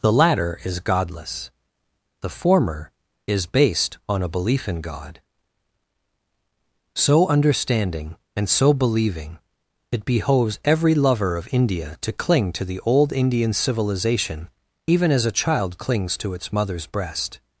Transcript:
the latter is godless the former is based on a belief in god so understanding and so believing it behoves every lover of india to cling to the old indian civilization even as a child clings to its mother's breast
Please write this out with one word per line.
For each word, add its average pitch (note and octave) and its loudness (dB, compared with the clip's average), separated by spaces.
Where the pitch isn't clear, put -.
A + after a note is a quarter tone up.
the A2 4
latter A2+ 2
is F2+ -4
godless F2 -4
the F#2 -6
former G2+ 0
is G2 0
based - 0
on G2 0
a F2+ -2
belief F#2 -2
in F2 -4
god D2 -12
so D#3 4
understanding A2 0
and G#2 -2
so C#3+ 4
believing A2 -2
it A2 -4
behoves A#2+ 2
every D#3+ 4
lover A2+ 2
of E2+ -6
india F2+ 0
to - -4
cling A2+ 0
to - -6
the F#2 -6
old C#3 2
indian B2 2
civilization G#2 -2
even F3 2
as B2 2
a A2+ 0
child G#2 -2
clings G2+ -2
to G2 -6
its - -10
mother's F#2+ -2
breast - -6